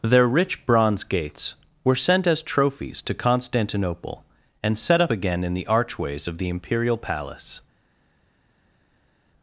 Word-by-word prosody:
Their 125 +2 +6
rich 175 +10 0
bronze 110 -5 +4
gates 80 -6 -3 0.3
were 130 0 +4
sent 180 +8 +3
as 165 -2 +3
trophies 140 -2 -1
to - - -2
Constantinople, 110 -8 -1 0.4
and 110 0 +1
set 170 +9 +4
up 175 -7 +3
again 90 -5 -1
in 90 0 -2
the 90 - -5
archways 110 -10 -1
of 85 -1 -6
the 90 0 -3
imperial 115 +6 -1
palace. - - -7
115 Hz, 135 wpm, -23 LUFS, 90-130 Hz, 0.4 s, Their